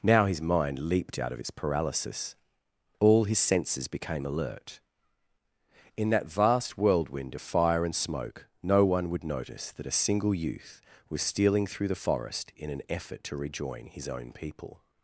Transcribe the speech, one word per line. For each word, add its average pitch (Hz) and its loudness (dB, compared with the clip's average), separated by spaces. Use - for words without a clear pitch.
Now 110 6
his 90 -2
mind 78 2
leaped 82 -2
out 62 -2
of 60 -8
its - -10
paralysis. 73 -4
All 110 8
his 104 0
senses 80 0
became 73 -6
alert. 69 -6
In 107 0
that 95 2
vast 117 2
whirlwind 69 2
of 67 -8
fire 85 2
and 82 -2
smoke 64 -6
no 98 6
one 90 2
would 85 -4
notice 65 -6
that - -10
a - -2
single 104 2
youth 78 -6
was - -4
stealing 101 2
through 101 -4
the 92 -2
forest 58 -4
in 76 -8
an 69 -6
effort - -8
to - -8
rejoin 69 -6
his 71 -12
own 62 -8
people. - -12